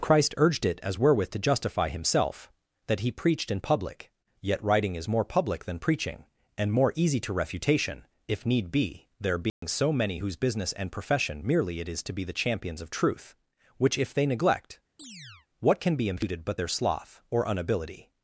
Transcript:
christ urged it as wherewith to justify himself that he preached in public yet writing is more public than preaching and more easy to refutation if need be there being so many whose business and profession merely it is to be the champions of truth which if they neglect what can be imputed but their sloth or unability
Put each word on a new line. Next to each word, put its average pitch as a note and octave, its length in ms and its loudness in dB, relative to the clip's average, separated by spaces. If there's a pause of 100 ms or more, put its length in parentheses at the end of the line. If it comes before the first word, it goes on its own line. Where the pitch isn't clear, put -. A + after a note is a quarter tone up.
christ D3+ 340 4
urged D#3 300 4
it F2 160 0
as G2 160 -2
wherewith A2+ 340 4
to A2 80 -4
justify F#2+ 500 0
himself E2+ 600 0 (360)
that G2+ 140 0
he A#2+ 100 0
preached - 400 0
in F#2+ 100 0
public - 500 -2 (300)
yet G2 220 0
writing G#2 320 2
is E2 120 -6
more G#2+ 200 2
public A#2+ 400 0
than E2+ 120 -6
preaching - 460 -2 (320)
and G#2 160 0
more B2+ 240 4
easy D3+ 240 2
to - 140 -6
refutation F2+ 720 0 (200)
if G#2+ 200 -2
need A2+ 260 0
be A2 360 -2 (120)
there F#2+ 160 0
being F2 320 -4
so D3 240 0
many G#2 280 0
whose G2 180 -4
business G#2+ 380 -2
and F#2+ 180 -6
profession D#2+ 520 -2
merely G2+ 360 0
it E2+ 80 -4
is E2 160 -6
to G2 100 -8
be F#2+ 100 -4
the F2 140 -6
champions F#2 420 -4
of E2 120 -10
truth - 420 -2 (440)
which C3 200 2
if C3+ 160 -2
they C#3+ 140 2
neglect C3 500 0 (800)
what D3+ 220 4
can E3 160 2
be A#2 100 2
imputed F2 380 -2
but G2+ 160 -2
their F2 100 -2
sloth - 600 -2
or A#2 160 0
unability F#2 640 -2 (140)